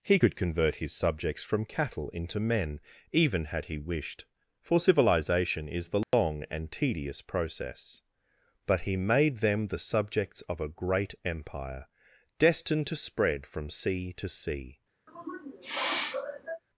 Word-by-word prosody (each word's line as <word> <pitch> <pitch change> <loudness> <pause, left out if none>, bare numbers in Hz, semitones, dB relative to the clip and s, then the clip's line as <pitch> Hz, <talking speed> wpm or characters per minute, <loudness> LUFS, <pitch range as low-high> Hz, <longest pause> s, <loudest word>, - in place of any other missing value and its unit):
He 200 -1 +5
could - - +4
convert 80 -5 0
his - - -2
subjects 80 -2 -1
from 110 0 -1
cattle 115 - -4
into 85 +4 -4
men, 105 -10 -1 0.3
even 145 - +3
had 75 - -5
he 75 - -6
wished, 80 0 -6 0.4
for 170 - +3
civilization 90 - +4
is 85 +2 -3
the 100 - +1
long 80 -8 +1
and 80 +1 -7
tedious 80 - -2
process; - - -4 0.6
but - - +2
he 95 -1 -2
made 125 +9 +3
them 105 -1 +1
the - - -5
subjects 105 -3 +1
of - - -7
a 75 - -3
great 95 +4 -2
empire, 70 -6 -7 0.5
destined 155 -2 +4
to 160 - -1
spread 70 - +1
from 75 0 -8
sea 90 +3 +2
to - - -6
sea. 70 0 -1
90 Hz, 135 wpm, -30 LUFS, 75-110 Hz, 0.6 s, He